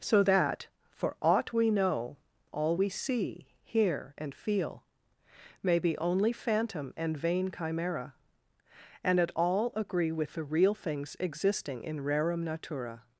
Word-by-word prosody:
So 205 -2 +5
that, 195 0 +3 0.2
for - - -3
aught - - +4
we 230 -1 +4
know, 185 - +1 0.4
all 155 +3 +1
we 195 +3 +2
see, 240 +2 -3 0.2
hear, 185 -10 +1
and 145 -3 -6
feel 210 +3 -2 0.8
may 170 -2 +4
be 170 -2 +1
only 185 +6 +2
phantom 215 - -2
and 160 -1 -2
vain 180 +4 0
chimera, 165 -3 -3 0.9
and 180 0 +3
at 175 -1 +3
all 185 +8 +2
agree 180 -6 0
with 155 -2 -3
the 160 - -4
real 170 +7 +4
things 150 -8 -5
existing 155 - -1
in 155 -2 -5
rerum 155 +4 0
natura. 135 -8 -6
170 Hz, 140 wpm, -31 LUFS, 155-195 Hz, 0.9 s, So